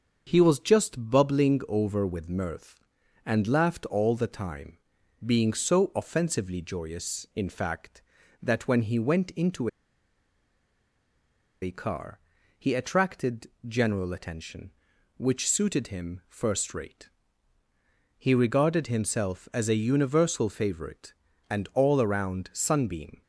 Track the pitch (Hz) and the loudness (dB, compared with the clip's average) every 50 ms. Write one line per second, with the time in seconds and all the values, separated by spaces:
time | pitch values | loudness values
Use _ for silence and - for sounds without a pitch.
0 | _ _ _ _ _ - - 175 175 165 147 - _ - 214 214 208 - - 127 | _ _ _ _ _ 2 4 6 6 6 6 2 _ 6 6 6 6 0 -6 -10
1 | 117 110 120 135 143 139 139 139 143 139 139 131 - - 104 107 107 101 101 101 | -4 2 4 4 4 4 4 4 4 4 4 2 0 0 0 0 0 2 0 0
2 | 101 92 87 85 78 82 90 92 95 85 78 - - - - _ _ _ _ _ | 0 0 -2 -6 -6 -4 -4 -2 -2 -4 -6 -10 -14 -20 -20 _ _ _ _ _
3 | _ _ _ _ _ - 113 110 101 107 131 156 165 170 160 - - - - 104 | _ _ _ _ _ 0 0 0 2 2 2 2 2 2 0 -4 -10 -4 0 2
4 | 107 113 120 113 117 107 - - 101 87 78 69 76 76 82 _ _ _ _ _ | 2 2 2 0 -2 -4 -4 -8 -8 -8 -8 -10 -12 -16 -18 _ _ _ _ _
5 | _ _ _ _ 110 113 120 117 113 110 107 - - - 180 185 202 180 _ 104 | _ _ _ _ -2 2 2 4 4 2 0 -2 0 2 4 4 4 2 _ -6
6 | - - - 160 175 165 - - 101 90 90 90 82 - 95 87 82 80 82 87 | -8 -2 -2 -2 -2 0 -2 -4 -4 -4 -6 -8 -6 -6 -8 -8 -6 -8 -8 -8
7 | - - - - - _ _ 110 98 87 - - 101 85 82 - - - _ - | -8 -8 -8 -10 -12 _ _ -4 -4 -4 -4 -4 -4 -4 -4 -6 -10 -20 _ -20
8 | _ _ _ _ _ _ _ _ - 123 117 110 - - 127 120 110 104 117 117 | _ _ _ _ _ _ _ _ -2 -2 -2 -2 0 2 2 2 2 0 -2 0
9 | 110 127 160 190 185 180 - - 165 180 180 - 123 107 _ _ _ _ _ _ | 2 2 2 2 0 -2 -2 -2 -2 -2 0 -2 -4 -4 _ _ _ _ _ _
10 | _ _ _ _ _ _ _ _ _ _ _ _ _ _ _ _ _ _ _ _ | _ _ _ _ _ _ _ _ _ _ _ _ _ _ _ _ _ _ _ _
11 | _ _ _ _ _ _ _ _ _ _ _ _ 92 92 87 - - 110 90 - | _ _ _ _ _ _ _ _ _ _ _ _ -8 -8 -8 -6 -6 -6 -6 -6
12 | - - - _ _ _ _ _ _ _ _ _ - 135 120 127 127 - - 185 | -8 -12 -16 _ _ _ _ _ _ _ _ _ -4 -2 -2 -2 -4 0 0 0
13 | 190 - - - - 127 120 113 - - _ _ - 120 110 123 120 110 104 98 | 0 0 -2 -4 -4 -4 -4 -6 -14 -20 _ _ -14 -4 0 2 2 2 2 0
14 | 92 90 87 - - 92 80 82 - - - 87 82 92 _ _ _ _ _ _ | -2 -4 -6 -6 -8 -10 -10 -10 -12 -14 -14 -14 -16 -16 _ _ _ _ _ _
15 | _ _ _ - 117 131 123 - - - - - 208 202 - 147 117 - 101 90 | _ _ _ -4 -2 -2 -2 0 0 -2 0 2 0 0 0 -2 -4 -4 -8 -8
16 | 87 87 90 92 _ _ - - - 113 98 - - - - 87 71 - _ _ | -6 -8 -8 -10 _ _ -8 -2 -2 0 0 0 -4 -6 -8 -10 -10 -10 _ _
17 | - _ _ _ _ _ _ _ _ _ _ _ _ _ _ _ _ _ _ _ | -20 _ _ _ _ _ _ _ _ _ _ _ _ _ _ _ _ _ _ _
18 | _ _ _ _ - 131 131 123 123 113 131 139 147 165 165 170 143 - 117 110 | _ _ _ _ 2 2 4 4 4 4 4 2 2 2 2 0 -2 0 -2 -2
19 | 107 - - 120 104 92 92 - - - - 123 110 110 110 110 110 117 135 143 | -2 -2 -2 -2 -2 -2 -4 -8 -10 -8 -6 -4 0 0 0 2 2 2 2 2
20 | 143 127 139 156 170 160 - - 120 101 - - 110 101 90 80 76 - - _ | 2 2 2 2 2 2 0 -2 -2 -2 -2 -2 -2 -2 -2 -4 -10 -12 -12 _
21 | - - _ _ _ _ _ _ _ _ 107 104 95 - _ 127 135 139 147 139 | -20 -20 _ _ _ _ _ _ _ _ -4 -4 -4 -2 _ 2 4 4 4 4
22 | 120 101 101 101 98 92 92 92 87 - _ - - - 156 147 131 98 87 80 | 2 2 0 0 -2 -2 -4 -6 -8 -10 _ -6 0 0 2 2 2 -2 -4 -8
23 | 73 - - _ _ | -10 -14 -18 _ _